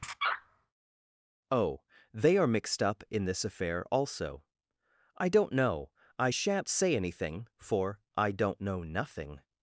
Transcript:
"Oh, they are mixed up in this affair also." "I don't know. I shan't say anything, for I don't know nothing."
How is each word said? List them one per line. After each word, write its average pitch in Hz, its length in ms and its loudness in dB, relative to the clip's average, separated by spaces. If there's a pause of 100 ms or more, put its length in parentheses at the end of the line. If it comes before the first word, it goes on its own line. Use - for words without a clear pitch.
(1500)
"Oh, 95 300 2 (320)
they 151 240 4
are 170 100 4
mixed 113 340 0
up 104 280 0
in 104 160 -2
this 92 200 -2
affair 90 460 -4
also." 82 520 -2 (760)
"I 185 120 0
don't 208 240 4
know. 107 380 0 (260)
I 127 140 2
shan't 196 400 -2
say 180 260 2
anything, 90 520 -4 (100)
for 98 420 -2 (160)
I 104 160 2
don't 98 300 0
know 95 220 -4
nothing." 78 580 -8 (220)